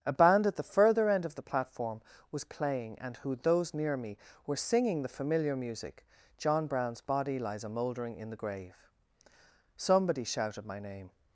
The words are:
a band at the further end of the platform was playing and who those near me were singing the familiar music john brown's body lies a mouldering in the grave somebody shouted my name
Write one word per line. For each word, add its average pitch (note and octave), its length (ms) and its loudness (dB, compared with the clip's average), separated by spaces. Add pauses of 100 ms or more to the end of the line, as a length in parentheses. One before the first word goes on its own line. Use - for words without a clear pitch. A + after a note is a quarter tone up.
a C#3+ 80 0
band F#3 340 8
at G3 80 0
the D#3 80 -4
further G#3+ 460 6
end F#3+ 160 2
of D3+ 100 -8
the C3+ 80 -10
platform A#2 580 -4 (300)
was D3 120 -6
playing B2+ 560 -4
and B2 180 -10
who C3+ 180 -4
those E3+ 380 2
near D3+ 220 -2
me A2+ 220 -8 (300)
were D3 80 -2
singing A3 480 0
the B2 60 -6
familiar D3 460 -2
music A#2 500 -8 (320)
john D#3 280 0
brown's B2 360 -4
body C3+ 360 -2
lies G#2+ 260 -4
a A2 60 -8
mouldering A#2+ 460 -4
in G#2+ 160 -10
the A2 40 -8
grave G2 540 -8 (880)
somebody F#3 460 2
shouted G#2+ 420 -4
my G2+ 140 -8
name G2 320 -12 (240)